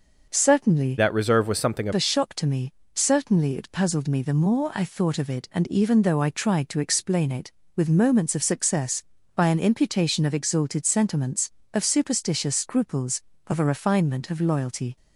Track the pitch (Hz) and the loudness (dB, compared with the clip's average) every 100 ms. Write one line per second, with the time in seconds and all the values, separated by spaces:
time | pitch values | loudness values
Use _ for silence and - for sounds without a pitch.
0 | _ _ _ - - 285 226 151 135 131 | _ _ _ 0 4 4 4 2 0 0
1 | 107 110 107 113 110 101 123 110 104 98 | 2 2 4 2 2 0 -2 -2 -2 -2
2 | - 277 277 - 147 135 127 _ - - | 0 -2 -2 -4 -2 -2 -6 _ -12 -4
3 | - 277 - 190 143 135 - - 185 165 | 0 0 2 2 2 -2 -8 -2 0 0
4 | 143 135 131 147 175 247 302 - 175 - | 0 -2 0 2 2 2 -2 -4 -6 -2
5 | 175 151 139 127 - 180 175 196 214 226 | -2 -2 -4 -6 -6 -4 0 0 4 4
6 | 190 151 147 - 226 180 139 151 143 - | 4 2 0 -2 0 0 0 -4 -2 -4
7 | - 180 147 127 - _ - - 156 160 | -2 0 0 -4 -10 _ -8 -2 2 4
8 | 247 240 160 156 - 175 - 160 131 - | 4 4 2 -2 -2 -2 -2 -2 -4 -8
9 | - - _ - 170 165 185 226 285 196 | -10 -20 _ 0 2 4 2 0 0 0
10 | 165 - 151 151 - 160 147 151 - 214 | 0 0 0 -2 -2 -2 0 -2 -2 0
11 | 214 156 127 160 - - _ - - 294 | 0 0 -2 -4 -8 -10 _ -4 0 0
12 | 294 247 - 156 147 - - 254 233 143 | 0 -4 -2 -2 -2 -4 -2 -2 -2 -4
13 | 127 - - - - 151 147 143 202 196 | -4 -6 -10 -20 -8 0 0 0 0 2
14 | 156 131 139 160 170 151 127 - 127 131 | 2 -2 -6 -2 0 0 -2 -6 -8 -8
15 | _ | _